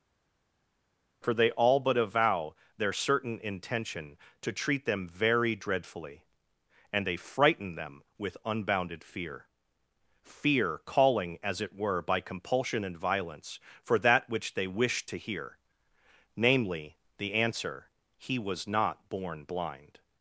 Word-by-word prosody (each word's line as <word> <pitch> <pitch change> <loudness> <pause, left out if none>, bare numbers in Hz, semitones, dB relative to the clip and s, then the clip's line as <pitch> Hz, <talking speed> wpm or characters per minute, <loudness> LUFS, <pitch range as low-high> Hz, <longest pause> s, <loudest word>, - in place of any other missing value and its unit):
For 120 - +2
they 115 0 +5
all 125 +4 +5
but 130 -2 +2
avow 115 -8 +2 0.2
their - - +1
certain 125 -5 0
intention 95 - -6 0.2
to - - -3
treat 140 -2 -1
them 95 -3 -1
very 110 +6 +3
dreadfully, 95 -3 -6 0.7
and 100 -1 0
they 90 - 0
frighten 100 - +3
them 70 -3 -10
with - - -6
unbounded 100 -7 -1
fear - - -9 0.8
fear, 145 -3 +1
calling 110 -11 +3
as 100 -1 -2
it 105 -2 -5
were 100 -3 -1
by 90 +3 +1
compulsion 115 +4 -2
and 90 -3 -7
violence 85 -3 -3 0.2
for - - +3
that - - +6
which - - -3
they 95 - -1
wished 115 +7 0
to - - -6
hear, - - -7 0.8
namely 95 - +3 0.2
the 100 0 -4
answer: 115 +1 0 0.3
"He 130 - -3
was 100 -8 -4
not 105 +1 0
born 90 -6 -7
blind." 75 -3 -7
100 Hz, 130 wpm, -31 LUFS, 90-115 Hz, 0.8 s, that